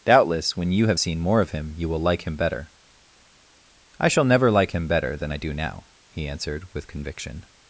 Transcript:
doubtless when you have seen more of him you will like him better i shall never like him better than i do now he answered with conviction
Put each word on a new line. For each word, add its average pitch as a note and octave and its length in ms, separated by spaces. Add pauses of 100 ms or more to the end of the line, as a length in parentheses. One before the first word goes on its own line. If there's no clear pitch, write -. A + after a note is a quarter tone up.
doubtless E2 540
when F2 140
you G#2+ 160
have F#2 120
seen E2 220
more G2 220
of F2 100
him D#2 260
you E2 120
will D#2+ 120
like E2+ 220
him D#2+ 140
better E2 340 (1300)
i E3+ 100
shall D#3 160
never B2+ 260
like G2 200
him E2+ 160
better D2+ 300
than D2+ 160
i D2+ 80
do D2+ 160
now C2+ 320 (240)
he D2+ 180
answered D2+ 460
with D2 140
conviction C#2+ 580 (240)